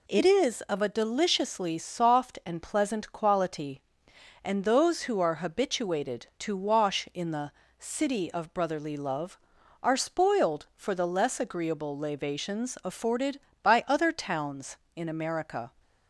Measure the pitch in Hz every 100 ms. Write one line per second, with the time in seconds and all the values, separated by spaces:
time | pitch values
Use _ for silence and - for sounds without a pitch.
0 | - 196 370 392 285 208 - 196 208 226
1 | 220 247 349 - 277 - 180 165 - -
2 | 240 247 - - - 170 - 208 202 220
3 | - - 214 202 180 - 143 135 _ _
4 | _ - - - - 196 196 247 349 320
5 | - 208 170 156 175 160 277 - 208 156
6 | 135 120 - _ - 196 196 220 202 -
7 | - 180 170 151 147 _ _ _ - -
8 | 311 240 165 175 160 - 165 156 151 147
9 | 143 135 175 - _ _ _ _ 233 262
10 | - - 381 403 196 147 - _ - 180
11 | 175 185 240 - 254 180 165 151 147 143
12 | 151 147 147 147 - 202 254 - 185 -
13 | 226 233 277 277 _ _ 190 226 - 294
14 | 330 320 - 160 147 139 - - _ -
15 | 170 160 160 165 156 131 117 _ _ _